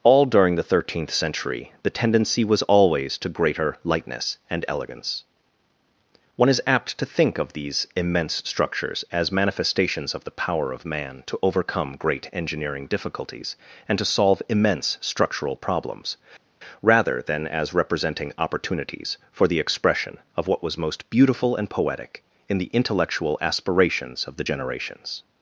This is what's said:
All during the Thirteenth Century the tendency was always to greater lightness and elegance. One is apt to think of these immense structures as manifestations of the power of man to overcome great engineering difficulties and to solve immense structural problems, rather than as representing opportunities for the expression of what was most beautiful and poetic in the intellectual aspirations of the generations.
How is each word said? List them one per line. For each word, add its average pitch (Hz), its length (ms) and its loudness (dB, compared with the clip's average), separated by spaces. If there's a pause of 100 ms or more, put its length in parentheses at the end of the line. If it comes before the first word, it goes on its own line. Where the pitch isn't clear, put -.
All 135 220 8
during 98 300 6
the 82 80 0
Thirteenth 82 480 -2
Century 64 600 -6 (100)
the 98 80 0
tendency 113 520 2
was 104 200 2
always 85 560 4
to - 100 -4
greater 78 540 0
lightness 80 540 -2 (120)
and 85 180 -4
elegance. 64 580 -8 (1120)
One 123 120 6
is 131 160 2
apt - 320 0
to - 80 -2
think - 320 0
of 73 160 -4
these 73 320 -6 (100)
immense 87 480 0
structures - 680 -2
as 85 200 -2
manifestations 95 840 -2
of 76 80 -10
the - 140 -12
power 78 340 -2
of - 160 -10
man 69 400 -8
to - 160 -6
overcome 90 560 0
great 76 340 -2
engineering 76 540 -6
difficulties - 680 -8 (320)
and 104 120 0
to 104 60 -2
solve 98 440 4
immense 104 520 2
structural - 540 -2
problems, 69 640 -6 (640)
rather 98 420 4
than 78 220 -2
as 78 300 -4
representing 78 640 -2
opportunities - 800 -4 (120)
for - 160 4
the 82 120 2
expression - 580 0 (180)
of 85 120 -2
what 92 160 0
was 80 120 -4
most 80 360 -6
beautiful 123 440 4
and 104 140 -4
poetic 69 540 -4 (260)
in 98 80 2
the - 160 -2
intellectual 87 680 2
aspirations 82 840 0
of - 140 -12
the - 60 -6
generations. - 840 -6 (180)